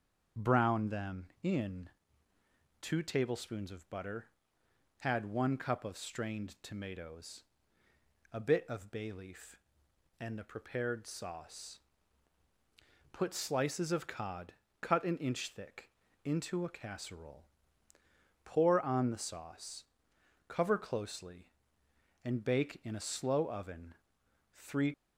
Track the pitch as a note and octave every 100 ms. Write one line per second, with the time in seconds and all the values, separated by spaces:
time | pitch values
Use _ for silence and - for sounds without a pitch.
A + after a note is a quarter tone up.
0 | _ _ _ A2 G#2+ B2+ A#2 A2+ G#2+ G#2
1 | G2 F#2 F2 - E3+ E3+ G#2 F#2 F2+ _
2 | _ _ _ _ _ _ _ _ - D#3+
3 | D#3+ C#3 B2 A#2+ - G#2+ F#2+ F#2+ - G2
4 | F#2+ A2 - _ _ _ _ _ _ _
5 | C3+ A#2+ G#2 A2 C3 C3 - A#2+ G#2+ F#2
6 | - - A2 G#2+ G2 - - G#2 G2 F2+
7 | E2 D#2+ - - _ _ _ _ _ _
8 | _ _ _ A#2 A2+ D3+ - A2 G2+ G#2+
9 | G#2+ F#2+ F#2+ F#2 - - _ _ _ _
10 | _ _ A#2 A2 G#2 - - B2+ A#2+ A#2+
11 | A2 - F#2+ E2 D#2+ - - - _ _
12 | _ _ _ _ _ _ _ - _ _
13 | - - F#3 - - C#3 C#3+ - E3 E3+
14 | - - G2+ F2+ F2 - _ _ - E3+
15 | F3+ E3+ C3+ A#2+ - - G2 - - _
16 | _ _ C#3+ D#3+ - F3+ F3 - G#2 F#2+
17 | - E2+ D#2 C2+ - _ _ _ _ -
18 | _ _ _ _ - D3+ E3 F3+ C#3+ B2+
19 | B2 A2+ - F2 E2 - - - - _
20 | _ _ _ _ _ - G#2+ G#2 - G#2
21 | G#2 - F2 F2 - _ _ _ _ _
22 | _ _ B2 B2 A2 B2+ C#3+ - A#2 A2
23 | - - C3 C#3 D#3+ G#2 F#2+ E2+ E2+ -
24 | _ _ _ _ _ - - C#3+ C#3+ D3
25 | _